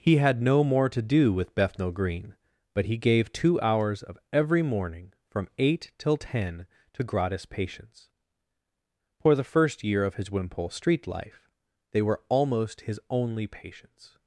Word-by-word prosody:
He 165 -2 +7
had 135 -4 +4
no 135 +4 +5
more 135 -2 +3
to 125 -2 -3
do 140 +1 +5
with 90 -1 -3
Bethnal 95 -2 0
green, 95 +2 -5 0.4
but 100 0 0
he 110 +3 -2
gave 115 -1 +3
two 170 +1 +3
hours 110 -2 +1
of - - -15
every 155 +3 +4
morning, 95 - -4 0.2
from 100 -4 -5
eight 145 +6 +1
till 150 -1 +1
ten, 90 - -5 0.3
to - - -4
gratis 95 +1 -2
patients. 100 +3 -9 1.1
For 155 -1 +7
the 140 -2 0
first 160 +4 +2
year 100 -1 +1
of 100 -2 -2
his 100 -1 -7
Wimpole 90 -3 -5
street 170 - 0
life - - -10 0.4
they 105 0 +1
were 105 0 0
almost 125 -5 +1
his 110 -2 -7
only 115 -4 -2
patients. - - -19
110 Hz, 165 wpm, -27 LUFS, 100-135 Hz, 1.1 s, He